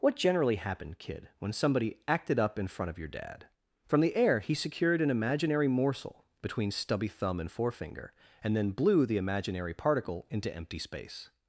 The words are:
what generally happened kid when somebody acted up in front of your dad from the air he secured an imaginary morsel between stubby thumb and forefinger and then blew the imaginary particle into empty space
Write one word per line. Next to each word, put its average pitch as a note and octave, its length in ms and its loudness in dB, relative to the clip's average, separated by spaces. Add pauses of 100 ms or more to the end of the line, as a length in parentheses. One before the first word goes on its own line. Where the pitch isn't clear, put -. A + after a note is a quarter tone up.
what C#4 140 4
generally E3 400 4
happened F2+ 420 -6
kid - 400 -10
when G2+ 160 -4
somebody B2+ 540 2
acted D#3 320 0
up G#2+ 180 2
in G2 100 -2
front F#2 220 -4
of E2 80 -8
your D#2+ 100 -8
dad - 400 -12 (380)
from D3 160 4
the D#3+ 160 2
air G3 240 4
he D3+ 140 -2
secured E3+ 480 0
an D3 80 2
imaginary D3 580 2
morsel C3 560 -2 (160)
between G2+ 320 -2
stubby G#2 380 -2
thumb F#2 280 -2
and E2 140 -4
forefinger - 600 -6 (280)
and A2 140 2
then G#2 160 2
blew D3+ 340 4
the G#2+ 120 2
imaginary F#2 560 -2
particle B2+ 560 -2
into G#2 260 -4
empty E2+ 220 -10
space - 520 -12 (180)